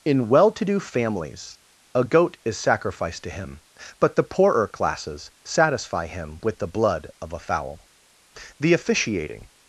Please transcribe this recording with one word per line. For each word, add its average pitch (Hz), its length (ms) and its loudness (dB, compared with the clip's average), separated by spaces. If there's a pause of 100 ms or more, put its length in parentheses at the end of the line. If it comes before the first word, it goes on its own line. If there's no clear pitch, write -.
"In 135 260 2
well 170 240 8
to 214 120 -4
do 202 140 0
families, 104 800 -4 (340)
a 123 100 2
goat 160 440 4
is 110 120 -4
sacrificed 101 680 -2
to 90 60 -10
him, 76 300 -12 (400)
but 151 160 2
the 156 80 2
poorer 135 420 2
classes 80 640 -6 (140)
satisfy 123 640 0
him 82 360 -10
with 110 180 -2
the 98 80 -4
blood 95 420 0 (100)
of 82 140 -10
a 76 60 -10
fowl. 73 460 -6 (720)
The 160 140 2
officiating 95 760 -2 (180)